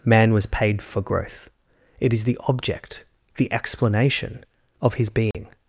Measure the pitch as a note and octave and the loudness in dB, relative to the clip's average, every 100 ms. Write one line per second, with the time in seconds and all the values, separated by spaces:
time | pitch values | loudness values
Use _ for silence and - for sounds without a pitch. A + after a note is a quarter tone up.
0 | A#2 A2+ A2+ G#2+ G2 - G#2+ G#2 - - | 6 6 6 4 0 0 0 0 -4 -8
1 | G2 F#2+ - - - _ _ _ _ _ | -2 -4 -4 -14 -20 _ _ _ _ _
2 | B2+ A2+ A2+ A#2 - B2+ - - - - | 0 0 -2 -2 -2 -2 -4 -6 -10 -20
3 | - _ _ - C3+ A#2 - - A#2 G#2 | -20 _ _ -4 -2 0 -4 0 0 2
4 | C3+ - - B2 - _ _ _ A#2+ - | 2 0 -6 -12 -18 _ _ _ -2 0
5 | A2 A2 A2 - G2+ - | -2 0 -2 -4 -12 -20